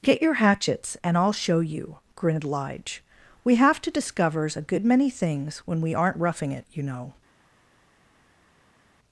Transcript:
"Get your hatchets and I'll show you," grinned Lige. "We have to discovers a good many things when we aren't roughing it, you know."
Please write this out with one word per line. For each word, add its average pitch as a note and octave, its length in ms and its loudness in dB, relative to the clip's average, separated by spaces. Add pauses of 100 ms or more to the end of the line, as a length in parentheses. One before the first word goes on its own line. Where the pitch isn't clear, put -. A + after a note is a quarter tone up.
"Get - 180 4
your D#4+ 140 2
hatchets - 680 0
and F3 140 2
I'll F#3+ 160 2
show E3+ 260 0
you," D#3 380 -6 (180)
grinned D#3+ 280 0
Lige. C#3 600 -8 (400)
"We B3 120 6
have C#4 260 4
to E4+ 80 -4
discovers D#3+ 680 -2
a D3 60 -6
good F3+ 240 -2
many B3+ 240 4
things D3 560 -4
when E3 160 -2
we D#3+ 120 -2
aren't F3 240 0
roughing D#3+ 360 -2
it, B2+ 200 -10
you D3 120 -6
know." C3 320 -10 (2000)